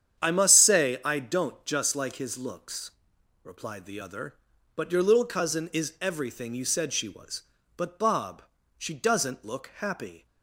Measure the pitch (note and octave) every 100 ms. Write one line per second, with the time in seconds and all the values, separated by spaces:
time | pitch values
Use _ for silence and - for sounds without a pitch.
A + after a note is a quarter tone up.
0 | _ _ E3 F3 G3 - - F#3+ C#3 B2
1 | D3 D3 A#2+ F3+ C#3+ - - D3 B2+ C#3+
2 | C3 - C3 C3 B2+ F2+ - - - _
3 | _ _ _ _ - F#2 A2+ G2+ F#2 G2+
4 | G2 G2+ C#3+ _ _ _ _ - D#3 F3+
5 | F#3+ A#3 A#3+ F3+ E3+ D#3+ E3 D#3 D3+ -
6 | F#3+ D#3+ B2 - A#2 B2 C3 - D3+ -
7 | G#2+ F2 - - _ _ _ - F3 -
8 | A3 E3+ G2 E2+ _ _ _ _ - D3
9 | A3+ A3 C3+ C3 G#2 C3 - - G#3 F3+
10 | G#2 E2 _ _